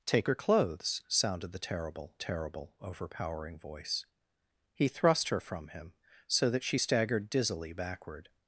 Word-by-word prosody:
"Take -, -, +3 dB
your -, -, +4 dB
clothes!" -, -, +2 dB
sounded 90 Hz, 0 st, +2 dB
the 95 Hz, -, -8 dB
terrible 80 Hz, -3 st, -7 dB
terrible, 80 Hz, -2 st, -7 dB
overpowering 80 Hz, 0 st, -8 dB
voice. 75 Hz, -1 st, -4 dB, 0.7 s
He 140 Hz, -, +3 dB
thrust 165 Hz, +4 st, +4 dB
her -, -, +1 dB
from 80 Hz, -5 st, -9 dB
him, 85 Hz, +1 st, -14 dB, 0.3 s
so 125 Hz, -, +5 dB
that 130 Hz, +1 st, 0 dB
she 135 Hz, -, +1 dB
staggered 115 Hz, -4 st, +2 dB
dizzily 100 Hz, -, 0 dB
backward. 90 Hz, +1 st, -9 dB
90 Hz, 140 wpm, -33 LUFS, 80-120 Hz, 0.7 s, so